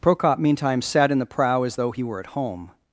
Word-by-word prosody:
Prokop 175 0 +3
meantime 145 -4 +1
sat 140 +2 +3
in 140 - +2
the 125 - -3
prow 125 -1 +1
as 125 -3 -4
though 120 -1 -2
he 125 +2 -6
were 110 -5 -7
at 95 - -15
home. 95 -11 -7
125 Hz, 245 wpm, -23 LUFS, 120-140 Hz, -, Prokop